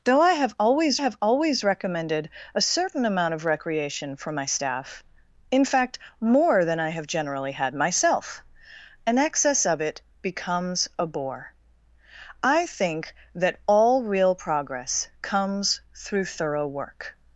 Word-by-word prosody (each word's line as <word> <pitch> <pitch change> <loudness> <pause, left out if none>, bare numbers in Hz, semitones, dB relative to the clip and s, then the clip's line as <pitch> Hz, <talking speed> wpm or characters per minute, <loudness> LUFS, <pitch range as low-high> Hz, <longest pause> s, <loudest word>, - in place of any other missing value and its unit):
Though 255 +4 +5
I 360 +2 +7
have 280 -7 0
always 270 +5 +3
have 260 -6 -1
always 255 +3 +2
recommended 165 -5 -2 0.3
a 205 - +1
certain 335 - +2
amount 180 -6 +1
of 160 0 -7
recreation 150 -3 -3
for 155 +2 -9
my 140 -2 -4
staff 135 -1 -3 0.5
in 270 +1 +5
fact, 255 -1 +1 0.2
more 265 - +4
than 165 -1 -1
I 160 - 0
have 160 -1 -7
generally 140 -4 -4
had 135 0 -3
myself 170 - +1 0.6
an 230 +2 +3
excess 290 -4 +4
of 160 -3 +1
it 155 - -4 0.2
becomes 180 -1 -2
a 175 - 0
bore. 140 -5 -8 0.9
I 300 +7 +4
think 165 - -4 0.2
that 180 0 -1
all 225 +6 +6
real 190 -4 +2
progress 140 -7 -3
comes 195 -1 0
through 195 -2 -3
thorough 150 -4 -3
work. 140 -1 -10
180 Hz, 140 wpm, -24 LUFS, 155-245 Hz, 0.9 s, I